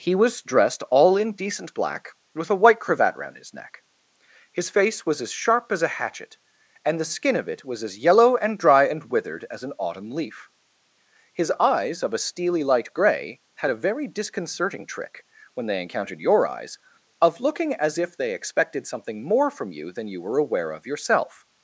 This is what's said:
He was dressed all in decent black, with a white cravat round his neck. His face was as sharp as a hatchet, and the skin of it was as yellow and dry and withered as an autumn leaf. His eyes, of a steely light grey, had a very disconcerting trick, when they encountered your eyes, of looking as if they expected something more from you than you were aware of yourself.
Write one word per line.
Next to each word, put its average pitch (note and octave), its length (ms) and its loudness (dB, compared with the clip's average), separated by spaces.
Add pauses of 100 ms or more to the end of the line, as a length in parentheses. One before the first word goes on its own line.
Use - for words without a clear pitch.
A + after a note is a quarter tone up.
He F3+ 140 0
was A#3 260 2
dressed A#2+ 480 2
all D#3+ 260 8
in G#3+ 180 -2
decent F#3+ 420 -8
black, D#2+ 380 -6 (200)
with D#3+ 160 -8
a G#3 60 4
white A3 240 6
cravat A#2+ 360 2
round C2 220 -12
his - 160 -20
neck. - 300 -18 (680)
His F3 200 -6
face G#3 340 2
was D3+ 160 0
as A2+ 100 -6
sharp A#3 400 0
as E3+ 120 0
a - 180 -4
hatchet, - 380 -8 (440)
and D#3+ 160 0
the D#3+ 60 -2
skin B3+ 300 -2
of A2 120 -2
it D#2+ 160 -8
was A#2+ 200 -8
as G2+ 160 -10
yellow A3 360 6
and A3 220 -2
dry C#3+ 280 6
and D3+ 260 -4
withered F#2 400 -2
as A2 120 -12
an C3 140 -10
autumn F#2+ 320 -6
leaf. C3 400 -10 (840)
His D#3+ 280 -2
eyes, E3+ 420 0
of A2+ 140 -2
a - 80 -2
steely F3 400 -2
light B2+ 320 0
grey, A2 460 0 (160)
had D3 120 -2
a A2+ 160 -2
very A#3+ 240 -2
disconcerting - 800 -8
trick, - 400 -14 (280)
when A#2+ 120 -6
they G2 160 -2
encountered F2+ 400 -8
your D3 260 2
eyes, A#1+ 300 -12 (420)
of E3 220 2
looking D4+ 320 -2
as D#3 240 -2
if E3+ 180 -4
they A#2+ 180 -4
expected - 540 -4
something A2 340 -10
more A#3+ 280 0
from A2 200 -8
you D#2 220 -10
than A2 160 -10
you F2+ 140 -8
were A2 160 -2
aware F2+ 340 0
of D#2+ 140 -12
yourself. - 600 -4 (180)